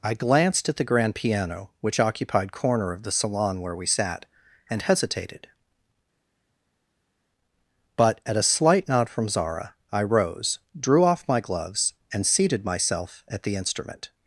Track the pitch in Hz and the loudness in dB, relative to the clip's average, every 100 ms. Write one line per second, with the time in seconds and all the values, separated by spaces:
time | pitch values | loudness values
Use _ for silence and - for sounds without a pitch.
0 | 107 117 120 143 180 - - - 131 120 | -4 -2 4 4 4 0 -2 -4 2 2
1 | 110 - 120 104 87 87 101 _ 107 - | 2 0 -2 0 -2 -6 -12 _ -2 2
2 | 110 - - 101 98 - 131 120 92 90 | 0 0 0 0 0 -2 0 2 0 -4
3 | 107 - 107 101 104 95 90 87 90 - | -4 -2 -2 0 0 -2 -6 -4 -2 0
4 | 95 85 - _ _ _ _ 110 - 185 | 0 -4 -12 _ _ _ _ -4 2 2
5 | - - 90 - - _ _ _ _ _ | 2 -4 -8 -14 -20 _ _ _ _ _
6 | _ _ _ _ _ _ _ _ _ _ | _ _ _ _ _ _ _ _ _ _
7 | _ _ _ _ _ _ _ _ _ - | _ _ _ _ _ _ _ _ _ 2
8 | 113 110 - 107 - - 156 190 - 127 | 2 2 -2 0 0 4 4 4 2 0
9 | 117 - 110 104 80 82 - _ _ 104 | 0 -2 -2 -2 -2 -4 -10 _ _ -2
10 | 104 113 87 85 - - _ 160 127 151 | 2 2 2 -4 -6 -8 _ -8 2 4
11 | 175 175 - 120 104 87 80 98 - _ | 4 2 0 -2 0 -6 -4 -4 -4 _
12 | _ 101 98 - 190 117 98 90 - 87 | _ -2 0 2 2 0 -2 -2 -2 -2
13 | 90 - _ 104 - 98 92 - - - | -6 -14 _ -6 -4 -4 -4 -6 -10 -14
14 | - _ | -18 _